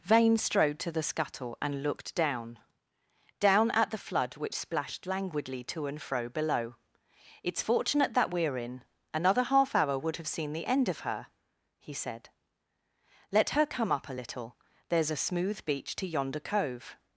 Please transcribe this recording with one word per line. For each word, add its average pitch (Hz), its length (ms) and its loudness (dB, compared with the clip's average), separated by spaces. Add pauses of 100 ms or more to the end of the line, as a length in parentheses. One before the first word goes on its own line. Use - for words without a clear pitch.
Vane 226 320 6
strode 156 440 2
to 175 120 -4
the 156 120 -2
scuttle - 580 -4
and 143 220 -2
looked - 320 -4
down 120 440 -2 (800)
down 202 320 6
at - 180 2
the 214 80 -6
flood 139 400 -2
which 147 180 -4
splashed - 520 -4
languidly 151 580 -2
to 151 240 -6
and 147 140 -6
fro 120 280 -2
below. 127 460 0 (680)
"It's - 180 -2
fortunate 262 520 2
that 226 180 2
we're 160 260 0
in. 123 280 -6 (280)
Another 185 300 4
half 269 320 4
hour 143 220 4
would 156 180 -2
have 156 120 -8
seen 151 260 -4
the 160 120 -4
end 262 220 2
of 170 140 -2
her," 117 260 -4 (520)
he 147 140 -14
said. 117 360 -8 (1000)
"Let 208 200 2
her 294 160 2
come 226 260 -2
up 139 160 0
a 127 100 -6
little. 123 400 -8 (320)
There's 160 220 2
a 156 60 -2
smooth 185 500 -2
beach 139 300 -2
to 190 100 -4
yonder 147 340 -2
cove." 143 560 -4 (220)